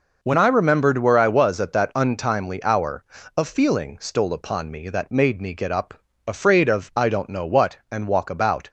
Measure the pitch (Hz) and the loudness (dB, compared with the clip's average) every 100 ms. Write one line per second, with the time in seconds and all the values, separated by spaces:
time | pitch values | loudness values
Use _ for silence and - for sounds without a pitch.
0 | _ _ 123 147 214 254 160 151 143 127 | _ _ 0 2 4 4 2 4 2 2
1 | 120 120 113 117 117 92 95 107 101 131 | 4 4 4 4 2 0 -2 0 0 0
2 | 131 117 123 107 92 92 104 107 78 67 | -2 -2 -2 -4 -4 -4 0 0 0 -8
3 | _ - - - 160 - 285 131 73 - | _ -20 -8 -6 -4 0 0 0 -4 -12
4 | - - 95 82 - 101 80 78 87 95 | -6 -2 -2 -4 -6 -8 -6 -10 -6 -6
5 | - 131 139 101 98 87 90 90 - - | -2 0 0 0 -8 -6 -4 -4 -6 -18
6 | _ _ - 104 202 190 139 107 90 - | _ _ -12 -2 2 4 4 0 -2 -2
7 | 120 104 - 95 85 127 101 - _ 110 | 0 -2 -4 -8 0 2 0 -4 _ -10
8 | 104 98 - 85 110 73 - | -2 -2 -2 -2 -2 -2 -6